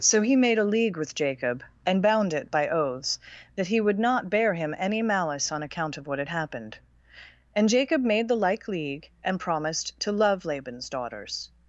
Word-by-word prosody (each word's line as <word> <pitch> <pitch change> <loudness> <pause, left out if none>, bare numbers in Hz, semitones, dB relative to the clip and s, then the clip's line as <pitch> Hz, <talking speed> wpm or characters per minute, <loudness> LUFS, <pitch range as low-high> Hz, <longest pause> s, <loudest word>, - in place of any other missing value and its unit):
So 215 -2 +7
he 265 +5 +4
made 245 -3 +5
a 215 - +4
league 215 -2 +2
with 155 -1 -5
Jacob, 130 -3 -2 0.2
and 185 +1 +3
bound 210 -3 +4
it 145 - -4
by 150 -2 +2
oaths, 135 -5 -1 0.4
that 190 -2 -2
he 225 +3 +2
would 210 -1 +2
not 240 -4 +1
bear 210 -1 +3
him 155 -2 -3
any 215 +4 0
malice 175 -10 0
on 150 -1 -4
account 155 0 -5
of 150 -1 -14
what 140 -1 -3
had 140 +1 -4
happened; 155 -10 -6 0.8
and 210 +1 +5
Jacob 270 +6 +3
made 230 -1 +2
the 245 - +3
like 210 +2 0
league, 155 -7 -6
and 185 0 -1
promised 160 -2 -3
to 205 - -1
love 205 -4 +2
Laban's 135 -4 -6
daughters. 105 - -7
180 Hz, 195 wpm, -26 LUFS, 145-215 Hz, 0.8 s, So